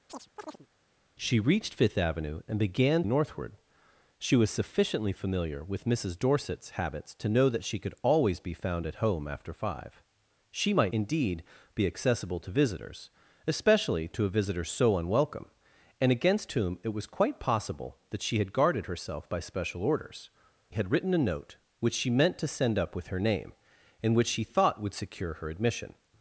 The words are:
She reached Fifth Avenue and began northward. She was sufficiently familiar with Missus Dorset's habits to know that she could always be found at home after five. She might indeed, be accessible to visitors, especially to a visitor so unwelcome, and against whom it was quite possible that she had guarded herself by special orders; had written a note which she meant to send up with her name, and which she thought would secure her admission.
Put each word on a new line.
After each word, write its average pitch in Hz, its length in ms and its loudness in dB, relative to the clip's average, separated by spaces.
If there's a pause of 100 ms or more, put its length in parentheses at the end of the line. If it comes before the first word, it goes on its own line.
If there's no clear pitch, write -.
(1200)
She 120 200 2
reached 165 340 0
Fifth 113 240 2
Avenue 80 480 -2
and 110 140 -4
began 127 440 2
northward. 107 540 -2 (600)
She - 200 2
was 110 120 6
sufficiently 110 640 0
familiar 87 500 -2
with 98 240 -6
Missus 113 300 0
Dorset's - 560 -2
habits 76 440 -4
to - 120 -4
know 127 220 6
that 117 160 -2
she 107 140 -4
could 98 220 -6
always 123 380 4
be 87 140 -6
found 85 320 -2
at 78 180 -4
home 82 240 0
after - 240 -8
five. - 500 -8 (480)
She - 240 -2
might 113 200 4
indeed, 104 540 0 (320)
be 107 100 2
accessible 92 540 0
to 90 120 -10
visitors, 101 580 -2 (360)
especially 135 640 2
to - 140 -2
a 95 120 0
visitor 95 280 0
so 110 340 2
unwelcome, 98 540 0 (480)
and 127 140 4
against 180 400 2
whom 92 280 0
it 110 120 -4
was 104 120 -4
quite - 360 -2
possible 73 580 -4 (120)
that 107 100 -6
she - 180 -2
had 98 140 -2
guarded 135 320 2
herself 82 420 -8
by 87 140 -4
special 87 420 -6
orders; - 460 -4 (400)
had 101 220 -4
written 180 240 2
a 131 140 2
note - 280 -6 (220)
which 117 160 0
she 127 160 -2
meant 135 260 4
to 151 100 -4
send 117 300 0
up 85 160 0
with 87 140 -6
her 92 120 -4
name, 101 340 0 (500)
and 113 120 4
which 117 120 4
she - 160 -2
thought 185 360 2
would 104 140 -4
secure 87 400 -6
her 78 160 -6
admission. 104 460 -4 (240)